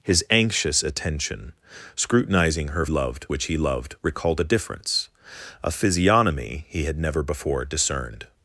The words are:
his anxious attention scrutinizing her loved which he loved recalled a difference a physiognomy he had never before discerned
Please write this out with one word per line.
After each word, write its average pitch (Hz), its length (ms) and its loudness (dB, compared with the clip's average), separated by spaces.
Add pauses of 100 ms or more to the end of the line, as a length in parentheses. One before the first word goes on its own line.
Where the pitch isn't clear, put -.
his 92 260 4
anxious 110 540 4
attention 71 680 -4 (420)
scrutinizing 82 720 2
her 76 180 -2
loved 67 420 -2
which 71 160 -2
he 80 120 -2
loved 67 440 -2
recalled 82 400 0
a 82 40 2
difference - 640 -2 (540)
a - 80 0
physiognomy 90 960 2
he 80 180 -4
had 76 120 -2
never 78 260 0
before 71 420 -2
discerned 67 640 -4 (180)